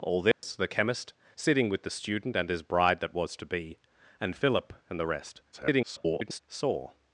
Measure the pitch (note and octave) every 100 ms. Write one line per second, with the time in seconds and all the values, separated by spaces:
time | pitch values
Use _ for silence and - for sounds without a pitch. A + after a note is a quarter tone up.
0 | - F2+ F#2 - - - F#2 - G#2+ B2
1 | - _ _ - - C3+ A2+ G2 - -
2 | - G#2 B2+ G2 F2 F2 D#2 F2 F2+ F2
3 | E2+ F2 E2 - D#2+ F2 D#2+ E2 _ _
4 | - _ G2 E2+ C#3 A2 - - _ F2
5 | E2 D2+ - - _ - - C3+ A#2 -
6 | - D#2+ - - _ - C#3+ E2 C2 _
7 | _